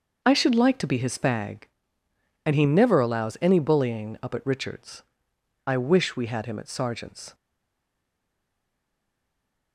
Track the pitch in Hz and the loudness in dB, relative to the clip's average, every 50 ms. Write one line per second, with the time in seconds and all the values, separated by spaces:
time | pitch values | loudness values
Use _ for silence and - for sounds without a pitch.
0 | _ _ _ _ _ 247 277 - - 302 233 226 240 269 262 - - 139 139 120 | _ _ _ _ _ 2 2 4 2 2 4 4 4 2 2 0 -4 -4 -2 -2
1 | 131 123 - - - 139 120 110 104 104 101 104 - _ _ _ _ _ _ _ | -2 -4 -4 -2 -2 -2 -2 -2 -6 -8 -12 -14 -18 _ _ _ _ _ _ _
2 | _ _ _ _ _ _ _ _ _ 156 143 151 147 143 143 185 240 254 196 147 | _ _ _ _ _ _ _ _ _ 0 2 2 4 4 6 4 4 6 4 2
3 | 120 117 117 113 110 110 - - 170 180 190 175 139 139 156 147 131 120 113 110 | 2 2 0 -2 -4 -6 -4 -2 2 4 4 4 4 2 2 2 2 0 -2 -6
4 | 107 107 110 - - 120 - 117 - 135 135 131 - - - - _ - - - | -8 -10 -10 -10 -10 -8 -8 -6 -4 -4 -4 -4 -4 -10 -10 -12 _ -20 -20 -20
5 | _ _ _ _ _ _ _ _ _ _ _ _ _ 135 131 127 123 135 180 185 | _ _ _ _ _ _ _ _ _ _ _ _ _ -4 -2 -2 2 2 2 2
6 | - - - 127 120 110 120 110 107 113 107 110 - - - - 131 120 117 - | 2 0 -4 -6 -6 -4 -4 -6 -6 -6 -10 -10 -10 -10 -6 -4 -4 -4 -4 -8
7 | - - - - - - _ _ _ _ _ _ _ _ _ _ _ _ _ _ | -12 -14 -16 -18 -20 -20 _ _ _ _ _ _ _ _ _ _ _ _ _ _
8 | _ _ _ _ _ _ _ _ _ _ _ _ _ _ _ _ _ _ _ _ | _ _ _ _ _ _ _ _ _ _ _ _ _ _ _ _ _ _ _ _
9 | _ _ _ _ _ _ _ _ _ _ _ _ _ _ | _ _ _ _ _ _ _ _ _ _ _ _ _ _